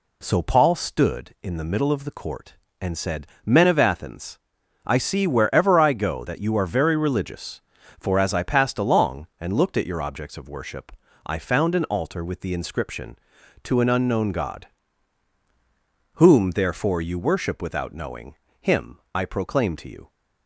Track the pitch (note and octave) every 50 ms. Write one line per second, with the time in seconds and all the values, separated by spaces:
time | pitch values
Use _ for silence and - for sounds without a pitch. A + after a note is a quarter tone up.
0 | _ _ _ _ - - G#2+ F2+ E2 - - B2+ C3 E3 F3 - - - _ -
1 | C#3 F2+ B1+ A#1+ A#1 - - _ - G2 F2 D#2+ D#2 D#2+ F2+ A2 C#3 C#3+ D3 C#3
2 | C#3 C#3+ _ - - D#2+ C#2 - - - - _ _ _ _ _ F#2 F2+ E2 -
3 | - F2+ D#2+ D2+ D2 - - _ _ G#2+ A#2+ D#3 F3 F3+ F3 D3+ B2 G#2 F2+ -
4 | D#2 C2 A1 - - - - _ _ _ _ _ _ _ _ _ _ F2+ A2+ C3
5 | - - - G3 G3 F3+ C3 A#2 G#2+ - - D3+ F3+ G3 F3+ E3 D#3 D3+ C3+ G2+
6 | G#2 F2+ C#2+ B1+ B1 - E2 - G2+ G#2+ A2 G#2+ F#2+ E2+ F2 B2+ C#3+ E3 D#3+ D#3
7 | D3+ D3 C3 G#2 F2 - - - - - - - _ _ _ _ _ - - _
8 | - G2 F#2+ F#2+ F#2+ F#2+ G2 F2+ F2+ - - C#3 C3+ B2+ - - G2 A2+ F3+ F#3+
9 | C3 C2 C2 C#2 D#2+ _ _ _ F2 F2 G2 A#2+ F3+ - - A#2 E2 - F2+ D#2+
10 | D2 D2 C#2+ D2 D2+ - - D#2 C2+ C#2+ D2 C#2+ D2 - - C2+ - - - -
11 | _ _ _ _ _ - D#2+ - - - B2+ C3+ D#3 E3+ F3 F3+ D#3 - G#2 G2
12 | E2 - - F2 E2+ F2 F2+ - - F#2 F2+ F2 E2 - - B2 A2 - - -
13 | B1 A1 A1+ _ _ _ _ _ - - _ - _ - C3 A#2+ A#2+ B2 B2 B2
14 | B2+ B2 A#2+ A2 A2 G#2 F2+ F2 C#2+ - - - - _ _ _ _ _ _ _
15 | _ _ _ _ _ _ _ _ _ _ _ _ _ _ _ _ _ _ _ _
16 | _ _ _ - D#3 F#3 D#3+ A2+ G2 F#2+ E2+ G#2 F#2+ F2+ F2+ - - G#2 F#2 E2+
17 | E2+ E2+ F2 F2 F2+ C3+ F#3 F#3+ - - E2 - F2 E2 - D#2 C2 - - D#2+
18 | D#2 B1+ B1 A#1 A#1 C2+ - _ _ _ _ _ _ - E3+ F2 A1+ A#1 B1+ _
19 | _ _ _ F#2+ F#2+ - - G2 F#2 - - C#3+ A#2+ F#2+ D#2+ C#2+ - C2 - -
20 | - _ _ _ _ _ _ _ _